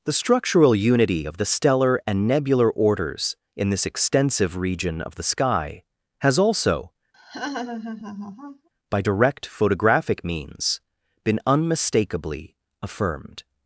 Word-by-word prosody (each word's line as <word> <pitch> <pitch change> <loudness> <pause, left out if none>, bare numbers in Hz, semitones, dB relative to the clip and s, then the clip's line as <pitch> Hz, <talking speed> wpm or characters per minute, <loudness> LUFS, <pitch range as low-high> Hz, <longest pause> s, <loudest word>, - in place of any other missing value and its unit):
The 150 - -3
structural 185 - +4
unity 105 -7 +2
of 75 +4 -10
the 105 - -1
stellar 130 +1 +2
and 100 -1 -1
nebular 135 -2 +3
orders 105 -6 0 0.2
in 100 0 -1
this 95 -2 0
extensive 135 -10 +1
region 90 -2 -4
of - - -11
the - - -9
sky - - -1 0.4
has 140 +2 +3
also, 210 +1 +1 2.0
by 105 -2 0
direct 120 +9 +1
photographic 100 -4 +1
means, 80 -4 -3 0.4
been 110 0 0
unmistakably 145 - -1 0.3
affirmed. - - -6
110 Hz, 110 wpm, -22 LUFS, 95-140 Hz, 2.0 s, structural